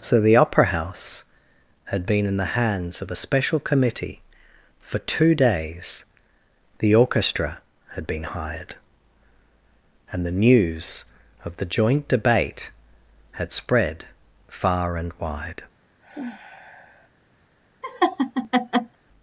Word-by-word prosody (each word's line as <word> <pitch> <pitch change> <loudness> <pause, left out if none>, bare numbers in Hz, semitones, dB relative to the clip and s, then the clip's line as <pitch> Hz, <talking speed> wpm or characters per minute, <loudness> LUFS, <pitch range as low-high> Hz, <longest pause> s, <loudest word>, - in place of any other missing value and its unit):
So 120 - +4
the 110 +1 +6
Opera - - +6
House - - -2 0.6
had 95 -1 -4
been 105 -1 +2
in 100 -1 -1
the 95 +2 -2
hands 95 -7 -1
of - - -11
a - - -5
special 135 +4 +1
committee 130 -4 -1 0.6
for - - -5
two 160 +1 +3
days, 90 - -1 0.7
the 105 -1 +3
orchestra 120 +3 +3 0.4
had - - -8
been 80 - -5
hired, 80 0 -8 1.4
and 90 -1 -4
the 85 - -4
news 95 -6 +3 0.4
of 85 0 -9
the 100 - -4
joint 120 +10 +1
debate 120 -3 +1 0.6
had - - -7
spread - - +1 0.4
far 90 -2 -1
and 85 +1 -6
wide. 75 -2 -8
100 Hz, 105 wpm, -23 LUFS, 85-120 Hz, 1.4 s, the